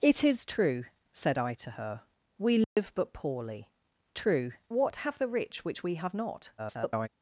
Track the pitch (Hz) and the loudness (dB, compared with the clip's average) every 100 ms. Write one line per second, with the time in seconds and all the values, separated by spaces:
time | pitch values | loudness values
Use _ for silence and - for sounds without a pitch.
0 | 294 - 294 254 - - 175 123 123 _ | 6 6 4 2 -2 2 2 2 -6 _
1 | _ - 160 131 123 120 - 110 110 107 | _ -2 0 2 -2 -6 -10 -10 -8 -10
2 | _ _ _ _ 220 233 220 - 196 - | _ _ _ _ 4 4 4 2 0 -4
3 | - - 151 127 113 107 110 _ _ _ | -4 -4 -6 -4 -8 -10 -14 _ _ _
4 | _ - 220 151 123 - _ 233 269 - | _ -2 2 2 0 -8 _ 0 0 0
5 | 294 285 254 233 - - 170 - 180 170 | -6 -2 -2 -2 -4 -6 -6 -4 -4 -4
6 | 180 196 226 - - - 107 120 117 113 | -4 -4 -6 -8 -14 -10 -8 -4 -2 -2
7 | 113 _ | -2 _